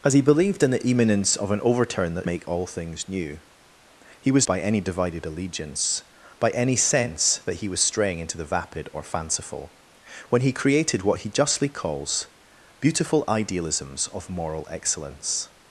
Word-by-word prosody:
As 140 - +4
he 140 - +8
believed 160 +6 +4
in 140 - +5
the 125 - -1
imminence 110 -5 +4
of 100 0 -4
an 105 - 0
overturn 120 -8 +1
that 95 - -5
make 85 0 -4
all 90 +1 -3
things 85 -1 -8
new, 85 -5 -7 0.8
he 135 - +2
was 135 -1 +6
by 95 0 +1
any 105 +3 0
divided 90 -3 -4
allegiance, 80 -3 -2 0.4
by - - +3
any 125 +1 +1
sense - - +4
that - - -4
he 105 - -6
was 90 -1 -3
straying 95 -1 +3
into 80 0 -7
the 85 - -7
vapid - - -5
or - - -9
fanciful, 80 -1 -5 0.5
when 120 - +4
he 135 0 +3
created 140 -4 +2
what 105 - +1
he 110 - -8
justly 140 +5 +2
calls 75 - -3 0.5
"Beautiful 155 +1 +2
idealisms 90 -10 -1
of - - -12
moral 80 -3 -6
excellence." - - -2
100 Hz, 170 wpm, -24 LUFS, 85-130 Hz, 0.8 s, he